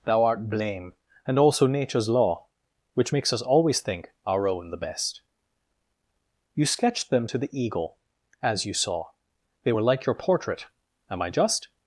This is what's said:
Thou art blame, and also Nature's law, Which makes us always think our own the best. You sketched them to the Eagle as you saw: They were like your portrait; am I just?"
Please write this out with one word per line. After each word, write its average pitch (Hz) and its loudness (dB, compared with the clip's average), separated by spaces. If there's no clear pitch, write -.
Thou 113 4
art 113 0
blame, 101 -4
and 131 0
also 143 6
Nature's 131 -2
law, 113 2
Which 127 0
makes 143 0
us 117 -4
always 139 2
think 87 -8
our 98 0
own 87 -4
the 85 -8
best. - -6
You 147 2
sketched - -2
them 120 2
to 131 -4
the 135 -4
Eagle 110 -4
as 110 -2
you 98 -6
saw: - -4
They 127 2
were 113 2
like 127 2
your 127 0
portrait; - -2
am 92 -6
I 87 -2
just?" - 0